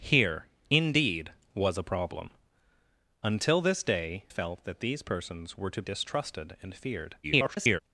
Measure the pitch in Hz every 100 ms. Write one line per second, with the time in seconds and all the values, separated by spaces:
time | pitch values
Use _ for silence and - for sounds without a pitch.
0 | - 143 98 80 - _ _ 151 160 147
1 | 131 82 78 - _ 104 98 90 87 92
2 | 87 82 82 _ _ _ _ _ _ _
3 | _ _ 110 107 - 170 175 190 - 92
4 | 82 92 - - 85 90 - 87 113 143
5 | - 90 - 85 82 - 95 - 95 95
6 | - 147 - - 80 - 98 - 135 101
7 | 78 - 76 147 127 - 123 90 _